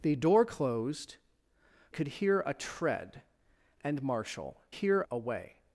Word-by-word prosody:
The 155 -2 +3
door 195 +10 +7
closed; 140 - -3 0.7
could 155 -2 -3
hear 195 +7 +3
a 140 - -2
tread, 135 - -4 0.6
and 145 -1 -2
martial, 120 -6 -4
hear 195 -1 +3
away. 120 0 -5
145 Hz, 115 wpm, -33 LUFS, 125-190 Hz, 0.7 s, door